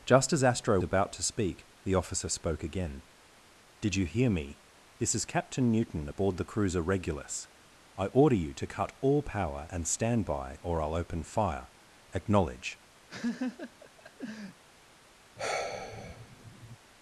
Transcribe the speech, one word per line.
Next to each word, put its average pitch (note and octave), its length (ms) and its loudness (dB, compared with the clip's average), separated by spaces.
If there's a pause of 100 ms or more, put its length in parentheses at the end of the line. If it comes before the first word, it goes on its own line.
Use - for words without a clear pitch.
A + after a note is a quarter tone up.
Just C3+ 280 6
as C#3 100 4
Astro A#2+ 400 6
about F#2+ 300 2
to - 100 -8
speak, - 460 -2 (160)
the F#2+ 100 2
officer F2+ 340 0
spoke E2 360 -2
again. D#2 380 -4 (800)
"Did G#2 140 0
you G2 100 2
hear A2+ 240 2
me? D2 320 -2 (380)
This A#2 160 0
is G#2 100 -2
Captain C3 460 0
Newton A2 380 0
aboard F#2 320 0
the F#2 60 -2
cruiser F#2 360 0
Regulus! E2+ 680 -4 (460)
I G2 120 -2
order C3+ 300 6
you D2+ 180 -2
to - 120 -8
cut - 360 -6
all C#3+ 200 4
power D#2+ 480 -4
and F2 160 -4
stand A2+ 380 0
by C#2 380 -4
or E2+ 180 0
I'll D#2 140 0
open E2+ 280 -4
fire! D#2 460 -2 (460)
Acknowledge!" F2+ 640 0 (4000)